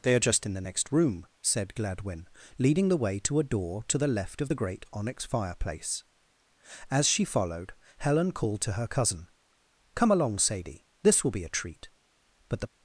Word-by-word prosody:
"They 125 -1 +4
are - - +5
just 115 -2 +4
in 105 - -4
the 95 0 -7
next 95 +7 -1
room," 145 - +2 0.2
said 100 -1 +1
Gladwin, 95 -4 -7 0.3
leading 155 +10 +4
the 180 -3 +2
way 95 +1 -1
to 145 +9 +1
a - - +2
door 105 -5 -4
to 145 - +3
the 145 0 +1
left 100 -4 -3
of 145 - -3
the - - -1
great 95 -7 -6
onyx 110 +5 -6
fireplace. 95 -6 -4 0.9
As 135 +2 +4
she 205 - +5
followed, 90 - -3 0.3
Helen 155 +5 +2
called 105 - -3
to 110 - 0
her 115 +3 -4
cousin: 100 - 0 0.6
"Come 235 -3 +4
along, 140 - +2
Sadie, 95 -3 +1 0.2
this 210 -3 +7
will 140 - +1
be 100 -5 -6
a - - -11
treat!" 80 -1 -6 0.6
But - - -4
the - - -7
110 Hz, 190 wpm, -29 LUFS, 95-145 Hz, 0.9 s, this